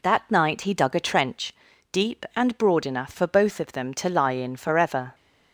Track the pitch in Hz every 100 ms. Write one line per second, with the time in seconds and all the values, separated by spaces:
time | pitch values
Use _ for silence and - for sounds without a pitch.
0 | 185 220 _ 196 156 - 190 196 135 170
1 | - 175 131 - - _ _ _ _ 185
2 | 214 - - 226 247 220 214 165 139 127
3 | 131 - 175 202 208 - 156 135 127 135
4 | 180 175 135 127 127 131 - 160 170 135
5 | 127 - _ _ _